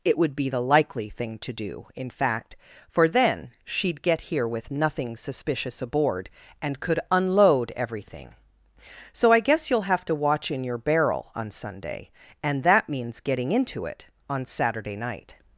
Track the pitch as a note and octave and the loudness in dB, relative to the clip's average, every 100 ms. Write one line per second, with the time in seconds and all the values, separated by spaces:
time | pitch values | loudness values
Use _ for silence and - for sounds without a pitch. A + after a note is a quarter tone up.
0 | F3 D3+ D#3+ C#3 C3+ B2+ B2+ D3 D#3 B2 | 2 2 2 0 -2 -2 4 4 4 -4
1 | G#2+ - A2+ A2 - A2 G#2 A#1+ - - | -8 -6 -8 -6 -8 -6 -8 -8 -14 -10
2 | B2+ - C3 A2+ - - - - - - | -10 -2 -2 -2 -8 -20 -20 -20 -4 2
3 | E3 A3 A#3+ F#2 B2 _ - - F#3 D#3 | 4 4 2 0 -8 _ -6 -2 -2 0
4 | F3 D#3+ - D#3 A#2 A2+ - C#3 D#3 - | 0 0 0 -2 -2 -4 -6 -2 0 0
5 | B2 A2+ - - - C3+ C3 - A#2+ D3 | -6 -6 -6 -4 -4 -4 -4 -6 -2 0
6 | C#3+ F#2 F#2+ - - - D3 C#3 - D#3+ | 2 0 -8 -18 -20 -8 -6 -4 -2 -2
7 | - F#3 F#3 F#3+ G3 C#3 A#2 - A#2+ A2 | 2 0 2 6 6 6 0 -4 -6 -6
8 | - D2+ B1+ - _ _ _ _ - - | -10 -18 -18 -20 _ _ _ _ -20 -20
9 | - - A#3 A#3 A3+ D#4 - A#3+ F#3+ F#3 | -12 2 6 6 4 2 2 0 2 -2
10 | - D3+ C#3+ D3+ - C3+ B2+ A#2+ D3 D#3+ | 0 0 2 0 -2 -4 -4 -4 2 4
11 | C#3 C#2 - - A2 - G#2+ F#2+ E2+ - | 4 0 -4 -8 -6 -6 -6 -10 -10 -10
12 | - _ - - D3+ C#3 D3+ G#3 - C#3 | -12 _ -20 -6 -4 2 4 4 2 -6
13 | A#2+ - - B2+ B2 A3 B3+ A#2+ E2 - | -6 -6 -2 -2 0 0 0 -4 -8 -10
14 | - _ - C#3 B2+ - B2 A2 G#2 G2+ | -16 _ -8 -6 -2 0 0 0 -6 -6
15 | A#2+ G2 - - _ | -6 -8 -10 -12 _